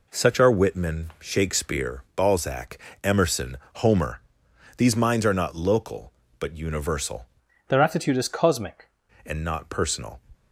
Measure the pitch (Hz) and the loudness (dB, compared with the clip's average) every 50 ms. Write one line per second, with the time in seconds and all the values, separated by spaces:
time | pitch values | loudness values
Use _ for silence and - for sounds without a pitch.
0 | _ _ - - - 123 - - 127 127 117 90 95 95 - 90 87 82 80 80 | _ _ -8 2 2 2 4 6 4 6 6 4 2 2 2 -2 -4 -2 -4 -4
1 | 80 80 - _ - - - 107 101 90 - - - - 76 71 65 62 65 65 | -8 -10 -14 _ -12 -4 0 0 0 0 -2 -6 -4 -4 -6 -6 -6 -6 -8 -12
2 | - _ _ - 92 101 98 87 - 78 65 62 58 - - - - - - _ | -16 _ _ 0 2 2 2 2 -2 -6 -8 -10 -12 -14 -18 -20 -20 -20 -18 _
3 | - 98 101 101 90 - - - 64 64 64 - - - _ - - 113 107 90 | -2 2 4 4 2 2 0 -4 -6 -8 -10 -14 -16 -20 _ 2 4 4 4 4
4 | 76 60 58 - _ _ _ _ _ _ _ _ - - - - 123 123 107 117 | 2 -2 -6 -12 _ _ _ _ _ _ _ _ -20 -20 -2 2 2 2 4 4
5 | 113 117 120 113 107 107 95 92 87 69 67 82 85 95 107 113 - - - 52 | 2 2 2 2 2 2 2 2 -2 -2 -4 -2 0 2 2 2 0 -6 -12 -12
6 | 57 - _ _ _ _ _ _ 71 73 80 78 80 80 78 76 71 76 78 71 | -12 -16 _ _ _ _ _ _ -8 -8 -6 -8 -6 -6 -6 -4 -4 -4 -4 -4
7 | - - - 57 - _ _ _ _ _ _ _ _ _ 139 135 139 160 - 170 | -4 -8 -10 -12 -14 _ _ _ _ _ _ _ _ _ 2 4 4 2 2 -2
8 | - 156 131 127 123 - - - - 165 151 120 101 - - - - _ _ _ | -2 0 0 0 -2 -4 -2 2 2 2 2 0 -4 -10 -12 -16 -20 _ _ _
9 | _ _ _ _ - - - 78 80 85 80 80 - - - - 87 - - - | _ _ _ _ -10 -6 -6 -4 -2 -4 -4 -6 -8 -8 -4 -4 -2 -2 -4 -6
10 | 60 53 55 - _ _ - _ _ _ | -8 -14 -16 -18 _ _ -20 _ _ _